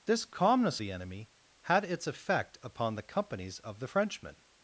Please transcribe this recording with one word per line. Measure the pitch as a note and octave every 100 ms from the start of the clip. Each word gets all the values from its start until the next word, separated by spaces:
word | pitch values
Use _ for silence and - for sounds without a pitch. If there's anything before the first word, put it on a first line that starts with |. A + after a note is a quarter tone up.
This | - A3+
calmness | - - F#3+ B3+ A3+ -
the | G#2
enemy | F#2 F#2 F#2+ A2 _ _ _
had | - F#3
its | G#3 F3 -
effect | - - E3+ - -
upon | B2 - A2+ G#2+
the |
companies | - - G#3 G2 F#2 -
of | A2+ G#2
the | C3
Frenchmen. | G3 G#3 - - - _ _